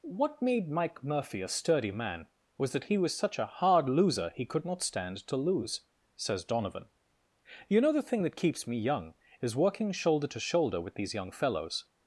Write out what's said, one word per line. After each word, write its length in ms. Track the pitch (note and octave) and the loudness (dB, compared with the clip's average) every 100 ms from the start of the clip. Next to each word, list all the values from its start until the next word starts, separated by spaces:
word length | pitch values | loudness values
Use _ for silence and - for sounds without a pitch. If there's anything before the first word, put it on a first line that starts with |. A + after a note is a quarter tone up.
"What 380 | D#4+ F#3 D4+ D4+ | -8 -2 -2 0
made 260 | B3 A#3+ E3 | 0 0 0
Mike 360 | D#3 E3+ - | 0 -2 -4
Murphy 400 | C3+ D3 - G2+ | -2 -2 -2 -6
a 40 | F#2 | -4
sturdy 440 | - - D#3 G#2+ | -2 2 2 2
man, 340 | G2+ A2+ E2+ A#2 _ _ - | -4 -4 -6 -10 _ _ -4
was 140 | C3+ | -2
that 140 | C#3+ | -2
he 140 | - G3+ | 0 2
was 160 | E3+ | 2
such 240 | - G#3 - | 0 -2 -2
a 80 | G#2+ | -6
hard 440 | - F#3+ F3 C3+ | 0 6 6 6
loser 420 | C#3 F#3+ G2+ E2+ | 4 4 2 -4
he 120 | - B2 | -4 -4
could 180 | D#3 | -4
not 180 | F3 F3+ | -4 -4
stand 360 | - G2+ F2+ F#2+ - | -4 -4 -6 -8 -4
to 80 | C3+ | -2
lose," 460 | D3+ F#3 A2 - _ _ _ - | 0 0 -2 -8 _ _ _ -10
says 300 | - G2 - | -4 -4 0
Donovan. 420 | A#2 F#2+ E2+ - _ _ _ _ _ - - - | -2 -2 -6 -14 _ _ _ _ _ -20 -20 2
"You 140 | G#3 | 4
know 100 | D4 | 4
the 100 | D4+ | 2
thing 220 | - A#3 | 0 0
that 140 | E3 - | 0 2
keeps 320 | E3+ - - | 0 0 -4
me 100 | A#2 | -2
young 360 | A2 C#3 D#2+ - _ - | 0 -2 -4 -16 _ -6
is 140 | B2 A#2+ | -2 2
working 340 | F#3+ - G#3+ | 2 2 -4
shoulder 380 | F#3 E3+ D3+ C#3+ | 0 2 2 0
to 100 | - | -6
shoulder 420 | - F3 C#3+ F2+ | 0 2 2 0
with 140 | F2 | -4
these 200 | - G2 | -6 -4
young 180 | G#2+ F#2 | -4 -6
fellows." 540 | - C#3+ F2 E2 - - _ | -2 0 0 -4 -8 -10 _